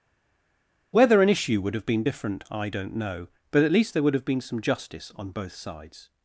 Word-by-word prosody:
Whether 225 -3 +8
an 190 - +6
issue 125 - +1
would 100 +3 -5
have 110 -3 -6
been 110 -2 -1
different 110 -6 -5
I 105 -1 -5
don't 100 -1 -7
know, 95 -6 -7 0.2
but 145 0 +4
at 160 - +2
least 220 +4 +3
there 155 - 0
would 145 0 +3
have 135 -2 -2
been 130 -2 -2
some 125 -2 -7
justice 105 - -5
on 100 -3 -11
both 95 -2 -10
sides. - - -15
115 Hz, 210 wpm, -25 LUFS, 105-150 Hz, 0.2 s, Whether